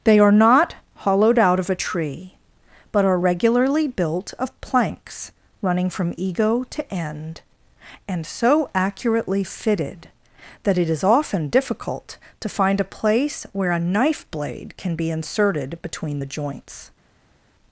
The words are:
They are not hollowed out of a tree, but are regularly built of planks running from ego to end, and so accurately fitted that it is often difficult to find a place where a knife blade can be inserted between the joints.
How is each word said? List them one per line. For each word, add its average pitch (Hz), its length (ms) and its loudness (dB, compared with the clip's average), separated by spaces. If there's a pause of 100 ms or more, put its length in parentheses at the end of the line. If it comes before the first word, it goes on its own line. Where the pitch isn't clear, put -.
They 214 140 6
are 208 140 8
not 226 420 6 (220)
hollowed 208 420 2
out 185 220 4
of 185 100 -4
a 190 60 0
tree, 170 600 -6 (580)
but 202 100 4
are 185 160 2
regularly 240 720 2
built 175 500 -4
of - 220 -8
planks - 720 -4 (320)
running 180 260 0
from 175 300 -2
ego 214 500 0
to - 240 -10
end, 160 480 -8 (680)
and 170 200 -4
so 277 480 2
accurately 202 680 0
fitted - 680 -4 (560)
that 185 120 2
it 170 140 2
is 156 120 0
often 190 460 2
difficult - 680 -2 (220)
to 208 80 -6
find 190 300 2
a 190 140 -4
place 240 600 -2
where 185 180 -2
a 170 100 0
knife 208 500 0
blade - 460 -8
can 170 200 -4
be 165 120 -2
inserted 160 720 -2
between 147 400 -6
the 139 80 -6
joints. - 640 -10 (800)